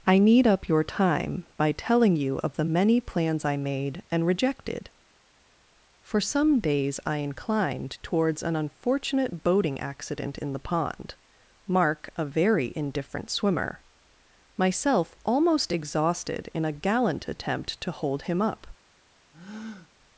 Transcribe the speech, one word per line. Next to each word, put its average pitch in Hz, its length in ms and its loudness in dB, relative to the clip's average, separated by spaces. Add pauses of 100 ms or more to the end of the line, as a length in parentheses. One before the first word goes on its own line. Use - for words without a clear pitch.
"I 190 120 6
need 226 300 8
up 196 200 2
your 156 160 4
time 156 600 0 (120)
by 151 160 2
telling 233 420 4
you 135 240 0
of - 160 -4
the 156 100 0
many 190 380 4
plans 160 420 -2
I 143 140 0
made 139 520 -4
and 165 160 0
rejected. - 680 -2 (1080)
For - 200 -2
some 294 400 2
days 143 440 0
I 151 120 -2
inclined 143 840 -4
towards 160 400 0
an 165 140 -2
unfortunate 240 880 -2
boating 175 360 2
accident 143 580 -8
in 139 160 -6
the 139 60 -6
pond, - 560 -4 (520)
Mark, 175 480 0
a 160 100 -2
very 160 500 2
indifferent 143 540 -6
swimmer, - 540 -2 (760)
myself 190 680 0
almost 302 460 2
exhausted 160 840 -2
in 160 120 -2
a 156 80 -2
gallant 190 540 -2
attempt - 540 -6
to 180 100 -6
hold 143 320 -4
him 175 180 -2
up. - 260 -4 (1500)